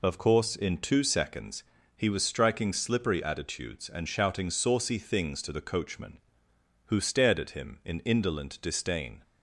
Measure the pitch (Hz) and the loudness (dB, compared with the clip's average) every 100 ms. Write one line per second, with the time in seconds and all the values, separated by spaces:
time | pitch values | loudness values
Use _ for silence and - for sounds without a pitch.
0 | 95 - 113 113 113 - 101 85 - 139 | 0 2 6 6 4 -2 0 0 2 2
1 | 135 - 73 - 53 - - _ _ _ | 2 0 -2 -6 -10 -14 -16 _ _ _
2 | 110 98 - - 113 110 107 - - 120 | 0 2 -2 4 4 4 -2 -2 -2 -2
3 | 120 87 76 76 - - 60 - - 87 | 0 0 0 -4 -6 -10 -10 -12 -10 -8
4 | 82 - 98 95 90 - 123 123 - 113 | -6 0 0 0 -4 0 2 2 0 -4
5 | - 107 80 69 - 73 - 92 - - | 0 -2 -2 -6 -6 -8 -4 -4 -4 -10
6 | - - _ _ _ _ _ _ _ 107 | -14 -16 _ _ _ _ _ _ _ 0
7 | - - 127 85 67 73 62 - - 82 | 2 4 6 4 0 -8 -10 -12 -6 -4
8 | 117 117 98 76 69 - 85 - - 85 | 2 2 2 -2 -6 -6 -4 -4 -2 -4
9 | 64 50 _ _ | -6 -14 _ _